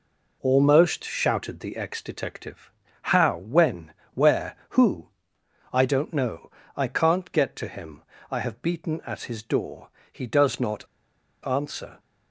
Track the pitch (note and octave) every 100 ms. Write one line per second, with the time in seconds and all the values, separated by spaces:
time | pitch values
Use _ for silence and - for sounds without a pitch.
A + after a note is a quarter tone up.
0 | _ _ _ _ C3 C3+ C#3+ D3 F3 -
1 | - - C#3 A2+ - F2 G#2 A2 G2+ -
2 | - - F#2+ - - - - _ _ _
3 | - F3+ D#3 F2 G2 C#3+ D#3 F2+ D#2+ _
4 | _ - D3+ A2+ E2 - _ - A#3 F2
5 | - _ _ _ _ _ _ B2+ C3 C3+
6 | D#3 D3+ B2 E2 - _ - - C3 -
7 | D#3+ F3+ F3+ D#3+ C3 - G#2 - D#2+ D2+
8 | _ - - B2+ A#2 A2 E3 F3 - D#3+
9 | - G#2+ - A2 - C3 E2 D2 - _
10 | _ - B2 D3 C#3+ - A2+ G#2+ - _
11 | _ _ _ _ C#3 C3 C#3+ - D#2 -
12 | _ _ _